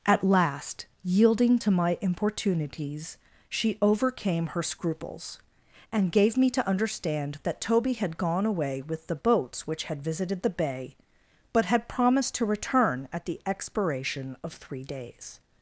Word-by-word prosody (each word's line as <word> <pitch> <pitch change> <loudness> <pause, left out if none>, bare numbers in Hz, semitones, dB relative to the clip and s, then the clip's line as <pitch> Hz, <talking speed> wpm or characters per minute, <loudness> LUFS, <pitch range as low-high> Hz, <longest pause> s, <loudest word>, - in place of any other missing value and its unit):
At 205 -1 +5
last, 180 -7 +2 0.2
yielding 225 +6 +5
to 225 -3 +1
my 175 -2 +2
importunities, 165 - -2 0.3
she 220 -3 0
overcame 205 -5 +2
her 170 +1 -3
scruples, 160 0 -5 0.5
and 200 -5 +1
gave 215 +5 +4
me 260 0 +6
to 250 -3 -1
understand 165 -8 -2
that - - -4
Toby 230 +3 +2
had 195 -9 -4
gone 175 +3 0
away 145 -11 -1
with 160 0 -7
the 170 - -2
boats 205 - +1
which 160 +1 -4
had 155 -4 -6
visited 180 +5 -4
the 235 - +2
bay, 135 -8 -4 0.6
but 225 -3 +4
had 235 +3 +1
promised 255 +1 +2
to 235 - +1
return 210 - +1
at 170 0 -7
the 170 - -5
expiration 140 - -3
of 165 - -8
three 130 -2 -11
days. 135 -4 -11
185 Hz, 150 wpm, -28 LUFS, 155-220 Hz, 0.6 s, me